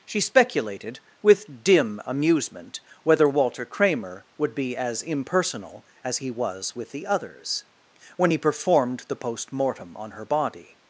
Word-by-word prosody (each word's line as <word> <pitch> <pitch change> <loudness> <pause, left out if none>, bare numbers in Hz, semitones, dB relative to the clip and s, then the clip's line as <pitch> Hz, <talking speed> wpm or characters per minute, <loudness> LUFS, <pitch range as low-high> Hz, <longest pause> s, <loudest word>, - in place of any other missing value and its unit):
She 210 - -3
speculated 130 - +2 0.2
with 205 - +4
dim 140 - +4
amusement 145 +2 -1 0.2
whether 155 -1 +6
Walter 135 -3 0
Kramer 100 - 0
would 150 -1 -2
be 130 -3 -3
as 120 -3 -3
impersonal 165 +4 -3 0.2
as 125 -1 -1
he 130 0 -6
was 110 -6 -4
with 120 -2 -10
the 140 +6 -9
others, 200 -1 -3 0.5
when 180 -1 +4
he 160 - +3
performed 150 -5 +1
the - - -4
post 120 +1 -7
mortem 130 -9 -3
on 105 +1 -11
her 105 +2 -13
body. 150 +2 -3
135 Hz, 150 wpm, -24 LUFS, 120-160 Hz, 0.5 s, whether